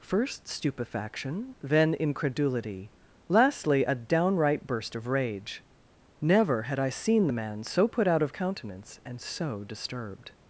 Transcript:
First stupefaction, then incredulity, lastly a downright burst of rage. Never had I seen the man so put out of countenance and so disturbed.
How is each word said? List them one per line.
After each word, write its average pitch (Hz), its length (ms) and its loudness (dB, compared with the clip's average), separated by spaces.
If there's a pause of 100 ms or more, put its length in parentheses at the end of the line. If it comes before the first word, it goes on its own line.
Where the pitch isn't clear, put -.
First - 460 -2
stupefaction, 135 1120 -4
then 156 320 4
incredulity, 127 960 -2 (360)
lastly 175 560 4
a 135 100 0
downright 160 720 2
burst 117 300 -4
of 113 100 -6
rage. 120 560 -4 (580)
Never 160 420 4
had 135 180 -4
I 135 100 0
seen 214 380 2
the 139 60 2
man 110 320 -4
so 202 240 2
put 208 200 2
out 160 140 4
of 143 100 0
countenance 127 760 -6
and 123 160 -10
so 117 440 -6
disturbed. 107 680 -10 (180)